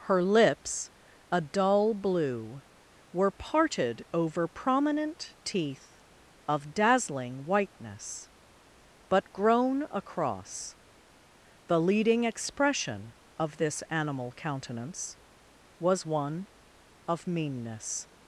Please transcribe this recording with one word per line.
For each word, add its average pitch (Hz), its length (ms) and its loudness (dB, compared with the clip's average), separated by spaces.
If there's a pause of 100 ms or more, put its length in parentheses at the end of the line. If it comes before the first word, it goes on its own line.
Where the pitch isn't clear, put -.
Her 185 180 4
lips, 190 640 4 (420)
a 175 100 2
dull 196 520 2
blue, 139 680 -2 (480)
were 190 180 2
parted 185 840 0
over 170 360 0
prominent 294 960 -2
teeth - 580 -6 (460)
of 147 260 -2
dazzling 143 720 0
whiteness, 151 880 -4 (760)
but 190 220 4
grown 247 600 2
across. - 840 -6 (920)
The 170 120 4
leading 214 440 4
expression 220 920 -2 (240)
of 160 200 -4
this 156 340 -2
animal 147 400 -2
countenance 131 840 -8 (640)
was 185 240 2
one 156 420 -4 (600)
of 170 180 -2
meanness. 131 800 -6 (180)